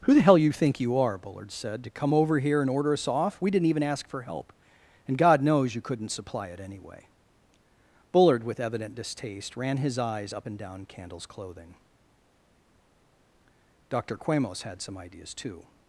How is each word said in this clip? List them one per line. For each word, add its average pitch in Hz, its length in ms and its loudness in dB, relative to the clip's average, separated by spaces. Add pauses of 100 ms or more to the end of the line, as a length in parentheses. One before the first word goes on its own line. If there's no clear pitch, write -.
"Who 269 100 8
the 294 60 10
hell 185 160 10
you 151 140 4
think 147 280 0
you 123 180 -2
are," 120 180 0
Bullard 98 360 -14
said, 120 320 -10
"to 117 80 -14
come 143 200 -2
over 156 280 4
here 147 200 0
and 135 120 0
order 143 200 -2
us 143 160 -2
off? 147 320 -2
We 196 120 -2
didn't 185 160 2
even 156 160 2
ask 143 240 -4
for 131 160 -12
help. 82 280 -12 (560)
And, 135 80 -2
God 151 280 6
knows, 139 320 2
you 117 60 -6
couldn't 110 280 -8
supply 104 380 -8
it 90 120 -14
anyway." 95 500 -16 (1040)
Bullard, 156 320 8
with 117 160 -6
evident 113 340 -6
distaste, 107 640 -10
ran 135 220 -2
his 131 200 -2
eyes 107 340 -4
up 104 160 -10
and 104 140 -10
down 95 260 -12
Candle's 87 420 -14
clothing. 87 500 -16 (2000)
Doctor 117 280 -4
Quemos 131 460 -2
had 92 180 -12
some 98 160 -12
ideas, 87 380 -16
too. 87 320 -12 (220)